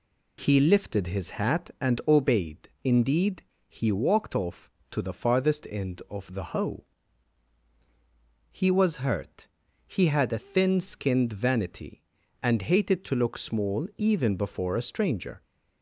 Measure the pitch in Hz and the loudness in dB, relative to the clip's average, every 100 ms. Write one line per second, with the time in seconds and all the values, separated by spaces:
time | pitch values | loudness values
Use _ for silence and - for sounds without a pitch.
0 | _ _ _ - - 139 147 202 - 107 | _ _ _ -6 2 4 4 2 2 -2
1 | 90 95 87 - 107 165 - - 131 120 | -2 -4 -4 -2 -2 -2 -6 -6 -2 0
2 | - 151 131 117 80 78 - _ 135 123 | 4 4 4 0 0 -10 -20 _ 2 2
3 | 120 156 196 185 _ _ _ - 113 98 | 4 2 0 -2 _ _ _ -4 -2 0
4 | 135 208 - 113 87 - - _ _ - | 2 0 0 -4 -4 -8 -20 _ _ -6
5 | 92 - 120 127 139 147 - 104 95 90 | -6 -2 0 2 2 -2 -4 -6 -6 -8
6 | - 101 - 92 90 170 185 - _ _ | -10 -10 -8 -10 -6 -4 -4 -6 _ _
7 | _ _ _ _ _ _ _ _ _ _ | _ _ _ _ _ _ _ _ _ _
8 | _ _ _ _ _ - 185 185 185 156 | _ _ _ _ _ -2 0 4 2 0
9 | 135 90 - - - _ _ _ _ - | -2 -2 -4 -18 -20 _ _ _ _ 0
10 | 170 147 127 113 - 185 185 190 - - | 2 2 0 -2 -2 0 2 2 0 -2
11 | 139 127 120 101 123 127 95 - 78 - | 0 2 0 0 0 0 -2 -6 -14 -16
12 | _ _ _ _ 123 113 95 185 202 180 | _ _ _ _ 0 0 2 0 2 -2
13 | - 123 120 - - 110 101 101 165 - | 0 0 0 -2 -4 -2 0 -2 -4 -2
14 | 214 208 120 95 101 - 90 98 - - | 0 2 0 0 -2 -2 -2 -2 -4 -2
15 | 202 101 - - _ _ _ _ | -2 -2 -6 -14 _ _ _ _